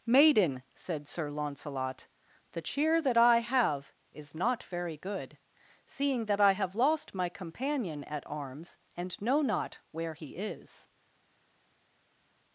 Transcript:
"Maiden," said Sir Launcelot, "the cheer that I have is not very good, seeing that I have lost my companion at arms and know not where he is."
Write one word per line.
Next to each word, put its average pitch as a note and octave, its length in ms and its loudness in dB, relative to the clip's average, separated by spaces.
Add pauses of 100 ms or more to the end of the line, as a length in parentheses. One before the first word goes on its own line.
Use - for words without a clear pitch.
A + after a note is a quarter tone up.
"Maiden," A3+ 600 4 (100)
said D3 340 -6
Sir D3+ 220 -4
Launcelot, C#3+ 760 -6 (460)
"the E3+ 80 -4
cheer D#4 420 0
that B3 160 2
I A#3 220 6
have G#3+ 520 0 (220)
is D3 200 -12
not G#3+ 300 -2
very F3 320 -4
good, D#3 420 -8 (480)
seeing C#4 380 -2
that G3+ 160 0
I G3 140 6
have F#3 200 -2
lost C#4+ 400 0
my F3+ 140 -2
companion F3+ 800 -4
at - 200 -6
arms C#3+ 520 -8 (180)
and F3+ 240 -6
know C4 220 2
not F#3 380 -2 (120)
where E3 220 -4
he D3+ 240 -10
is." E3+ 520 -8 (1700)